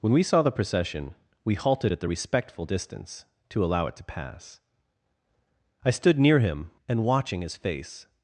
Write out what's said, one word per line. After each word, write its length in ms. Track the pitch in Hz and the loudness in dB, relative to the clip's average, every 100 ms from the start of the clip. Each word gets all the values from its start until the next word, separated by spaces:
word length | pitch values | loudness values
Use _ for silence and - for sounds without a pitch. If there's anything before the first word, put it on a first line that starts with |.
When 100 | 107 | 4
we 100 | 135 | 2
saw 180 | 185 175 | 4 4
the 100 | 147 | 2
procession 640 | - 98 92 85 78 69 - _ _ | 0 -2 -2 -2 -6 -10 -14 _ _
we 100 | 113 | -2
halted 380 | 101 135 131 110 | 0 2 2 0
at 80 | 87 | 0
the 80 | 85 | -2
respectful 600 | 87 - 127 - - | -4 -2 -2 -4 -12
distance, 640 | 80 95 - - - - _ _ _ | -4 -4 -6 -14 -14 -18 _ _ _
to 140 | 110 | -2
allow 240 | 87 87 78 | 0 0 -2
it 80 | |
to 80 | - | -6
pass. 560 | - - 67 - - - _ _ _ _ _ _ _ _ _ _ _ _ | -14 -12 -12 -14 -20 -20 _ _ _ _ _ _ _ _ _ _ _ _
I 80 | 131 | -2
stood 280 | - 180 151 | 2 2 6
near 200 | 143 151 | 6 6
him, 320 | 101 73 80 _ - | 4 0 -8 _ -4
and 140 | 117 | -2
watching 380 | 113 131 131 90 | 2 0 0 -6
his 140 | 85 | -6
face. 520 | - 98 73 - - - _ | -6 -6 -6 -10 -18 -20 _